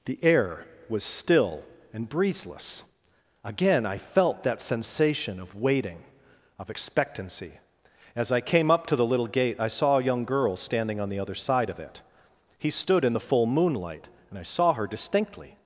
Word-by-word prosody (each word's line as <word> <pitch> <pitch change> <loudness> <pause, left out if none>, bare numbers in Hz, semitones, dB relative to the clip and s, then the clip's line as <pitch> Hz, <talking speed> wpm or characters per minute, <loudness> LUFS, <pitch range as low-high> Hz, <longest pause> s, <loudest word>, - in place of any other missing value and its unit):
The 130 - -6
air 135 - +3 0.2
was - - -3
still - - +2 0.3
and 110 +1 -7
breezeless; 185 +5 -2 0.6
again 185 - +2
I 100 -1 -4
felt 185 -3 +1
that 120 -3 -1
sensation 130 -2 0
of 90 0 -15
waiting... 115 -5 -1 0.6
of - - -11
expectancy. 95 -2 -3 0.6
As 120 +1 -2
I 125 -1 +3
came 160 +5 +3
up 165 0 +4
to 150 - +2
the 120 - +3
little 120 -1 +1
gate 125 -2 0
I 110 - 0
saw 140 +6 +3
a 130 - -1
young 125 -2 0
girl 130 -7 0
standing 110 +1 -3
on 100 - -3
the 100 0 -5
other 100 - -6
side - - 0
of - - -8
it. - - -15 0.6
He 150 - -1
stood 185 +2 +2
in 120 -2 +2
the 110 - -4
full 115 -2 +3
moonlight 125 - -1 0.2
and 100 - -13
I - - -12
saw 170 - +2
her 105 -4 -4
distinctly. 205 - -2
125 Hz, 175 wpm, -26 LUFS, 110-155 Hz, 0.6 s, up